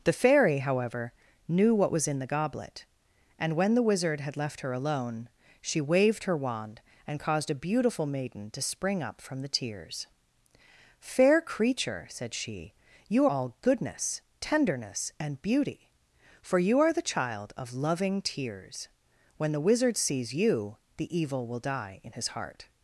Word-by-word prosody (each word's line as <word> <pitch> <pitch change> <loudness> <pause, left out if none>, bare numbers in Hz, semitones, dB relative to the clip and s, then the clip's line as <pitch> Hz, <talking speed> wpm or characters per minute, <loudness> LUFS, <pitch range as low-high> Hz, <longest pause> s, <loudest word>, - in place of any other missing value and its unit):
The 170 - +4
Fairy, 250 - +6
however, 120 -3 -3 0.3
knew 205 +8 +5
what 190 -3 +3
was 160 -3 +2
in 145 -2 -1
the 130 -1 -6
goblet, 150 +3 -4 0.5
and 160 0 -1
when 190 +7 +3
the 245 - +5
Wizard 175 -9 +2
had 145 0 -7
left 150 -1 -5
her 135 -3 -4
alone, 125 -4 -4 0.3
she 160 - -1
waved 200 +9 +4
her 180 -5 0
wand 115 -5 -6 0.3
and 150 -1 -6
caused 155 0 -1
a 150 0 -4
beautiful 230 -5 +2
maiden 125 -7 -7
to 135 - -8
spring 190 +5 -1
up 130 - -8
from 135 0 -10
the 140 - -8
tears. 120 -7 -3 0.9
"Fair 285 +6 +6
creature," 250 -3 -1
said - - -9
she, - - -7 0.4
''you 265 +7 +5
all 125 -2 -3
goodness, 260 +2 0 0.2
tenderness 130 - 0
and 145 -4 -7
beauty, 265 +8 -1 0.5
for 185 - +1
you 205 +9 +4
are 320 +2 +6
the 345 0 -1
child 110 -4 -3
of 125 -1 -10
loving 190 +7 0
tears. 115 - -6 0.5
When 155 0 -1
the 150 -1 -2
Wizard 235 +2 +4
sees 130 -4 +1
you, 125 - +1 0.2
the 160 +1 -6
evil 140 -7 -2
will 120 0 -7
die 130 -8 -5
in - - -16
his - - -2
heart." - - -11
150 Hz, 165 wpm, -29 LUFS, 125-200 Hz, 0.9 s, Fairy